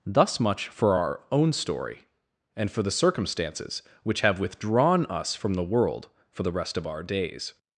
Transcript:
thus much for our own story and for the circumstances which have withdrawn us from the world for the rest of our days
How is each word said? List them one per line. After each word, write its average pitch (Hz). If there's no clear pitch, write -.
thus 135
much 104
for 101
our 87
own 151
story 65
and 107
for 110
the 98
circumstances -
which 107
have 98
withdrawn 123
us -
from 98
the 90
world 92
for -
the 90
rest 87
of 85
our 78
days 92